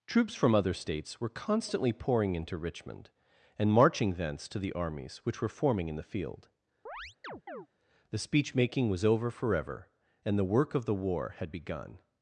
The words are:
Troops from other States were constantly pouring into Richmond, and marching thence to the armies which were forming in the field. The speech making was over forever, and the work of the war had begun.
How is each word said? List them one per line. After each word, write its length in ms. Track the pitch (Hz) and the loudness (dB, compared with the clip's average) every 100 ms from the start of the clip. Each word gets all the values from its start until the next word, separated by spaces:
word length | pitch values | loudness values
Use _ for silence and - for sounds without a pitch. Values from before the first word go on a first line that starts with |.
| - | 2
Troops 280 | 233 220 | 2 2
from 180 | - 131 | 2 6
other 200 | 107 95 | 6 4
States 480 | 87 - 78 - - | -2 -4 -4 -6 -8
were 80 | 117 | -8
constantly 640 | - - 214 - - 127 | -6 -2 -2 0 0 0
pouring 420 | 110 - 120 101 | 0 0 2 2
into 220 | 87 85 85 | 0 -4 -6
Richmond, 540 | 82 - - 50 - _ _ _ _ - | -6 -8 -14 -14 -16 _ _ _ _ 0
and 140 | 107 | 4
marching 440 | 107 147 - 104 | 8 6 6 0
thence 320 | 87 80 73 - | 0 -4 -4 -8
to 120 | 107 | -6
the 140 | 92 | -4
armies 460 | - 85 73 67 - | -4 -4 -4 -10 -6
which 220 | - - | -6 -4
were 80 | 113 | -6
forming 380 | - 147 107 82 | 0 0 2 -2
in 80 | |
the 80 | 78 | -6
field. 460 | - 107 71 - _ _ _ _ 480 762 - _ - - - 539 - _ _ _ _ | -6 -6 -6 -8 _ _ _ _ -16 -14 -16 _ -14 -14 -12 -14 -14 _ _ _ _
The 80 | 110 | -10
speech 360 | - 151 - | 0 0 0
making 340 | 127 123 - 117 | 0 0 0 0
was 160 | 92 | 2
over 260 | 107 110 120 | 4 2 0
forever, 580 | - 120 87 73 62 - _ _ _ | -4 0 0 -2 -10 -14 _ _ _
and 120 | 107 101 | -2 0
the 80 | |
work 300 | 92 113 147 | 2 2 2
of 100 | 143 | -2
the 100 | 117 | -2
war 400 | 101 95 85 64 - | -2 0 -2 -4 -8
had 160 | 87 | -10
begun. 480 | 85 76 78 50 71 _ _ | -10 -8 -8 -10 -16 _ _